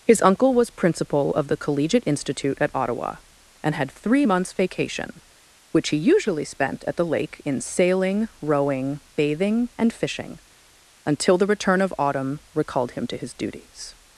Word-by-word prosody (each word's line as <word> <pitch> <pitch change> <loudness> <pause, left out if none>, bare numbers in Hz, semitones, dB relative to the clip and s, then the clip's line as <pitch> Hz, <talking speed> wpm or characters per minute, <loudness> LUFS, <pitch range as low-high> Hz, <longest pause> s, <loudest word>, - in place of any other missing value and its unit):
His 230 -4 +6
uncle 195 +8 +6
was 240 -2 +4
principal 160 -5 0
of 150 -2 0
the 155 - 0
Collegiate 150 +12 +1
Institute 140 -1 -2
at 150 0 +1
Ottawa, - - -3 0.5
and 155 0 0
had 135 -3 -3
three 260 - +2
months' 185 -7 +2
vacation, 185 -1 -3 0.5
which 160 - +2
he 150 - +2
usually 365 - +3
spent - - -3
at - - -3
the 175 - +2
lake 150 -1 -3
in 145 - -2
sailing, 190 +4 +1
rowing, 140 -1 0 0.2
bathing, 195 +11 +1
and 230 0 +2
fishing, - - -6 0.6
until 150 +5 +4
the 205 - +3
return 195 -3 +3
of 190 -1 +1
autumn 140 0 -1
recalled 155 -1 -1
him - - -5
to - - -7
his - - -10
duties. - - -10
165 Hz, 160 wpm, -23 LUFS, 145-200 Hz, 0.6 s, His